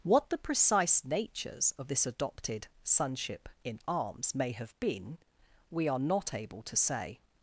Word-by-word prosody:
What 270 +11 +4
the 340 - -1
precise 210 - +5
natures 210 +12 -1
of 135 -1 -10
this 140 -1 +3
adopted 115 -4 -6 0.2
"sonship 130 -5 +1 0.2
in - - -8
arms" - - -2
may 125 -2 -2
have 115 -1 -12
been 115 - -5 0.5
we 165 -2 -1
are 130 - 0
not 190 +9 -1
able 110 0 -9
to - - -11
say. - - +1
140 Hz, 155 wpm, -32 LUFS, 125-195 Hz, 0.5 s, precise